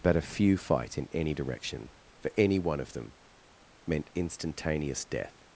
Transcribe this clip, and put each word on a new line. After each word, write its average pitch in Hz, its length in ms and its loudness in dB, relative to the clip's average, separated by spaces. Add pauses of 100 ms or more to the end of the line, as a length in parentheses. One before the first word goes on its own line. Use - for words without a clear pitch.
But 87 140 6
a 82 60 4
few 98 360 4
fight 64 400 0
in 71 140 -6
any 78 220 0
direction, 64 560 -6 (320)
for - 160 -4
any 98 220 4
one 82 200 0
of 65 140 -8
them, 57 200 -10 (720)
meant 78 300 0
instantaneous 78 880 -2
death. - 380 -8 (120)